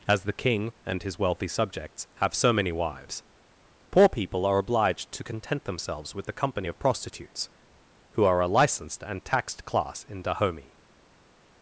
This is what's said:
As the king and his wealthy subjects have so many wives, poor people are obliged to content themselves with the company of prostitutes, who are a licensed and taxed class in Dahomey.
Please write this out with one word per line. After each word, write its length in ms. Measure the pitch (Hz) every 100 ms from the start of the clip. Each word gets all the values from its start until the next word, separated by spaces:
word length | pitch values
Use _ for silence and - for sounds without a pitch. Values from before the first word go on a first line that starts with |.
| -
As 160 | 104
the 100 | 98
king 380 | - 131 107 113 -
and 180 | - 92
his 160 | 98 92
wealthy 280 | 95 87 92
subjects 600 | - 104 - 76 - -
have 180 | - 98
so 180 | - 127
many 200 | 110 95
wives, 520 | 82 82 67 67 - _ _ _ _ _ _ _
poor 180 | 175 196
people 360 | 123 95 92
are 120 | 98 98
obliged 540 | 98 117 101 87 -
to 100 | -
content 440 | - 110 - 143
themselves 500 | - 90 - 76 76
with 100 | 98
the 80 | -
company 360 | - 143 104 90
of 120 | -
prostitutes, 720 | 135 117 - - 87 - - _ _ - _ _ _
who 140 | -
are 160 | 98 90
a 60 | 90
licensed 560 | 107 143 - 82 -
and 220 | 101 95
taxed 400 | - 127 - -
class 380 | - 110 71 -
in 200 | - 101
Dahomey. 540 | 90 87 101 80 - _ _ _ _ _ _ _ _ _